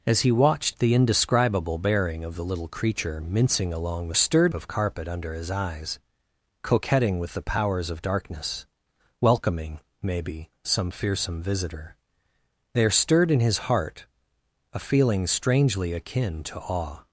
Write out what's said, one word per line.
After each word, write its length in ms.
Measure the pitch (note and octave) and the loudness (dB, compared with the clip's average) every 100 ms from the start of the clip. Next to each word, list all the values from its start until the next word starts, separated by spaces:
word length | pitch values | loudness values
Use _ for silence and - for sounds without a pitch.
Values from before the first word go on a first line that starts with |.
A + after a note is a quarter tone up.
As 160 | - A2+ | 0 2
he 100 | B2+ | 2
watched 480 | A#2 C#3+ D#3 - - | 4 4 2 -6 0
the 160 | A#2+ | 2
indescribable 800 | A#2+ B2 B2 - A#2+ B2 G2 E2 E2 | 4 4 2 2 2 2 0 -2 -2
bearing 460 | G2 G#2 F2+ D#2+ | 0 0 0 -4
of 120 | E2 | -8
the 100 | E2 | -6
little 220 | F2 F2+ E2 | -4 -4 -6
creature 540 | - A2 G#2+ E2+ D#2 | -2 -2 -2 -4 -6
mincing 500 | D#2 G#2 B2 - F2+ | -2 2 2 2 -2
along 380 | E2 E2+ E2+ E2+ | -2 -4 -4 -2
the 60 | |
stirred 420 | E2 - D#3+ F3 | 0 4 4 4
of 140 | A#2 - | 0 -6
carpet 400 | - G#2 - E2 | -2 -2 -2 -6
under 240 | F2 E2 | -6 -6
his 180 | D#2+ E2+ | -6 -4
eyes, 480 | F#2+ F#2 D#2+ D#2+ - _ _ _ _ _ _ | -4 -4 -6 -10 -10 _ _ _ _ _ _
coquetting 580 | - C3 - C3+ A#2 F2+ | 0 0 2 0 2 0
with 140 | E2+ | -4
the 80 | F#2+ | -6
powers 480 | - G#2+ G#2 F#2 D#2+ | -4 -2 0 -2 -4
of 120 | E2 | -6
darkness, 640 | F#2+ G2 - D#2 - - - _ _ _ _ _ | -2 -4 -4 -10 -8 -10 -14 _ _ _ _ _
welcoming, 580 | A2+ A#2 - E2+ D#2 D2+ _ _ | 4 4 2 -2 -6 -10 _ _
maybe, 480 | G2+ F2 D#2+ D#2+ D#2+ _ | -4 -2 -4 -8 -12 _
some 280 | - - F2+ | -4 -2 -2
fearsome 520 | - G#2 G2 - E2 | -2 -2 -2 -4 -4
visitor, 540 | F2 G2 F2+ D#2+ D#2 - _ _ _ _ _ _ _ | -2 -2 -4 -8 -14 -20 _ _ _ _ _ _ _
there 160 | A#2+ A2 | 2 4
stirred 420 | - - D#3+ E3+ | 4 4 4 6
in 80 | C#3 | 4
his 180 | A#2 G#2 - | 4 2 0
heart 360 | A#2 D#2+ - - _ _ _ _ _ _ | 0 0 -10 -20 _ _ _ _ _ _
a 60 | - | -10
feeling 460 | - C#3 C3 G2 F2+ | 0 4 4 2 0
strangely 680 | - C3 C3 C#3+ F#2+ F2 | 0 2 4 4 2 -2
akin 500 | E2+ - B2+ A2+ D#2+ | -4 -4 -4 -2 -4
to 160 | D2+ - | -8 -10
awe. 400 | - F2+ D#2 D2 _ | -4 -4 -4 -10 _